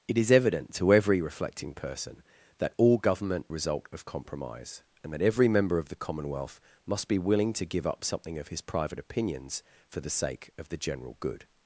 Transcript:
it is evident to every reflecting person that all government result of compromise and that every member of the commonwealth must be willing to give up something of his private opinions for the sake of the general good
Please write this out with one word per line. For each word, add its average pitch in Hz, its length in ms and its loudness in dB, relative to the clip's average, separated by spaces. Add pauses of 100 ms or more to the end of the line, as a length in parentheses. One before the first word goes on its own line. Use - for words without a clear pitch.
it 113 100 0
is 113 140 4
evident 113 440 4
to 92 180 6
every 98 280 6
reflecting - 520 -8
person - 500 -10 (340)
that - 200 -4
all 120 200 8
government 95 520 -2
result 78 420 -4
of - 140 -12
compromise 62 760 -12 (220)
and 78 80 -10
that 76 100 -4
every 110 260 4
member 101 300 4
of 78 100 -4
the - 80 -10
commonwealth 71 640 -8 (260)
must 101 200 -2
be 101 120 2
willing 104 360 2
to 92 120 -4
give 85 200 -4
up - 180 -4
something 82 340 -6
of 71 100 -10
his 80 140 -10
private 76 380 -4
opinions 69 600 -6 (260)
for - 120 -8
the 73 100 -8
sake - 480 -6
of 80 120 -14
the 82 80 -6
general 64 420 -8
good 60 260 -6 (200)